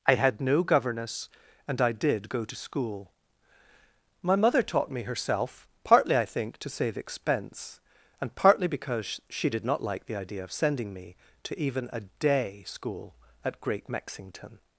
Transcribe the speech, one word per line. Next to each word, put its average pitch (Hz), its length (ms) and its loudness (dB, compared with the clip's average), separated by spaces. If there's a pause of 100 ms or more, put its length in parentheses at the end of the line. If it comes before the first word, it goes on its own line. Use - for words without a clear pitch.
I 135 80 6
had 120 260 2
no 139 220 2
governess 120 640 0 (380)
and 135 140 -2
I 120 100 4
did 110 380 0
go 117 160 -2
to - 100 -14
school. 107 560 -6 (1120)
My 185 140 4
mother 226 260 4
taught - 300 0
me 123 120 -4
herself, 113 640 -4 (180)
partly, 220 320 6
I 113 100 4
think, 113 340 -6
to 143 100 -6
save 113 280 -2
expense, - 800 -4 (400)
and 127 160 -6
partly 190 320 6
because 123 520 -4 (100)
she - 200 -2
did 113 140 -2
not 131 200 0
like 101 220 -4
the 110 100 -6
idea 95 280 -6
of 95 80 -12
sending 127 400 -2
me 92 240 -14 (280)
to - 160 -8
even 127 320 -2
a 113 100 -6 (180)
day 113 460 2
school 98 480 -8 (300)
at 127 160 -4
Great - 280 -4
Mexington. - 720 -12 (200)